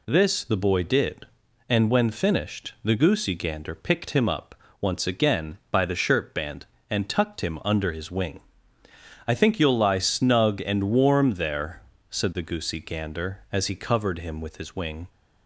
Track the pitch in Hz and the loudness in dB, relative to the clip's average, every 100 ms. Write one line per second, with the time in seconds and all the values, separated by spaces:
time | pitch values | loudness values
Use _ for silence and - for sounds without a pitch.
0 | - 147 196 - - 101 98 92 90 131 | 2 2 2 0 -2 0 2 2 2 0
1 | 95 - - _ _ _ _ 117 110 123 | 0 -6 -20 _ _ _ _ 2 4 4
2 | 117 - 196 160 73 - - - 107 110 | 2 0 0 0 -4 -12 -14 -6 -2 4
3 | 160 214 - 90 85 78 76 82 - 170 | 4 2 -2 -4 -4 -6 -8 -10 -4 -4
4 | - 139 110 76 - - _ _ 101 90 | 0 0 0 -2 -8 -20 _ _ -2 -2
5 | - 92 147 98 78 - _ 98 90 87 | -4 0 0 0 -4 -12 _ 0 0 -2
6 | - 131 - - 73 76 - _ _ 104 | 2 0 0 -6 -6 -8 -16 _ _ -4
7 | 101 - 208 - 85 78 104 104 95 80 | 0 -2 -2 -2 -6 -4 0 2 0 -4
8 | 78 92 87 - _ _ _ _ _ - | -6 -4 -4 -8 _ _ _ _ _ -20
9 | - - - 120 214 214 147 120 101 95 | -20 -12 -4 2 2 4 4 4 2 2
10 | - - 127 117 110 101 98 101 98 120 | -2 0 4 4 4 0 -2 0 2 4
11 | 135 139 139 90 80 73 78 - - _ | 4 4 2 0 -2 -2 -6 -10 -20 _
12 | _ - 98 90 80 82 - 82 - 82 | _ -4 -2 -2 -4 -6 -6 -8 -8 -8
13 | 80 80 90 98 - 98 - 92 - 117 | -6 -6 -6 -8 -6 -4 -4 -6 -2 0
14 | 104 82 80 78 78 - 80 - 82 78 | 0 -4 -6 -8 -8 -10 -10 -6 -6 -8
15 | 87 _ _ _ | -12 _ _ _